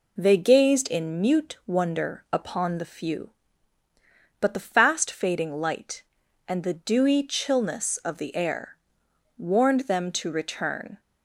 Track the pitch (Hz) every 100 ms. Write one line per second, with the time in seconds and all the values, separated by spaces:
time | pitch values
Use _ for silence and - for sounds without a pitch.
0 | _ - 185 196 170 262 269 269 - 165
1 | 160 165 214 311 311 - - 180 175 165
2 | 156 - _ 170 - 180 180 170 165 -
3 | 165 147 - _ _ _ _ _ _ _
4 | _ _ _ _ 202 190 - 233 254 320
5 | - - 190 170 160 147 160 - - -
6 | _ _ _ _ - 180 175 165 - 233
7 | 277 285 277 - - 262 196 220 - -
8 | - 165 156 - 170 - - - _ _
9 | _ _ _ - 175 196 262 269 262 185
10 | 180 - 175 156 156 - 156 - - 202
11 | _ _